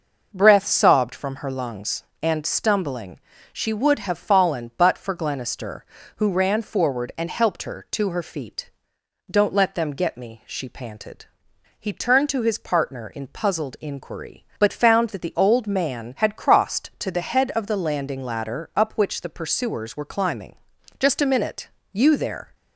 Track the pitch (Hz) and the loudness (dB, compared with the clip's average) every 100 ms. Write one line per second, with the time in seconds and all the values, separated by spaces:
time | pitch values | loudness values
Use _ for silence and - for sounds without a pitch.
0 | _ _ _ 190 208 202 - - 196 143 | _ _ _ 6 8 8 4 4 6 6
1 | 123 - 139 135 139 131 123 104 101 - | 2 -4 -8 -6 -6 -4 -6 -6 -8 -10
2 | _ _ 165 156 151 - 220 202 160 127 | _ _ -2 -2 -4 -2 0 0 -2 -6
3 | 95 - _ - - - 220 214 277 285 | -10 -14 _ -20 -20 -8 -4 0 2 2
4 | 196 165 - 196 180 131 120 - 180 - | -2 -6 2 4 4 0 -6 2 2 4
5 | - 175 156 139 120 - 107 - _ - | -6 -4 -4 -4 -6 -6 -8 -8 _ -20
6 | - _ 214 180 190 214 214 208 156 123 | -20 _ 0 2 2 0 -2 0 0 0
7 | 123 - 135 - 226 - - 95 - - | -6 -6 -6 0 0 0 -10 -10 -8 -2
8 | 208 175 160 - 113 - - _ _ _ | -2 -2 -4 -8 -8 -12 -16 _ _ _
9 | _ _ - 208 208 196 190 - 151 143 | _ _ -2 0 2 2 0 0 -4 -2
10 | 175 - 120 110 - - 127 - 120 104 | -4 -4 -14 -14 -14 -10 -10 -10 -12 -12
11 | - - - _ _ _ _ _ 208 185 | -16 -18 -20 _ _ _ _ _ -8 -6
12 | - 262 294 269 226 214 - 170 143 127 | 2 2 2 0 0 -2 0 0 0 -6
13 | 110 135 135 - 208 165 143 - 151 139 | -10 -10 -12 -2 -2 0 -6 -6 -8 -10
14 | - 101 65 53 _ _ 202 - 233 226 | -8 -10 -10 -14 _ _ 0 4 4 4
15 | 233 180 - - 196 247 208 196 165 120 | 2 -4 -4 2 4 2 0 -2 -2 -4
16 | 113 127 214 - - 175 104 - - _ | -8 -2 -2 0 4 4 4 -6 -10 _
17 | 196 170 170 262 269 - 202 202 165 147 | -4 -4 0 0 0 -2 -4 -2 -2 -2
18 | 139 135 131 113 110 127 165 - 214 - | -4 -6 -4 -4 -4 -6 -4 -2 0 0
19 | 202 - 165 - 160 - 240 127 110 - | -2 -2 -10 -8 -6 -4 -4 -4 -6 -8
20 | 147 - 185 120 78 - _ _ - _ | -8 -4 -2 -4 -10 -20 _ _ -20 _
21 | 277 - 269 254 139 - - _ _ 190 | 0 2 0 0 -2 -6 -18 _ _ 2
22 | 285 254 127 80 - _ _ | 2 4 0 -6 -12 _ _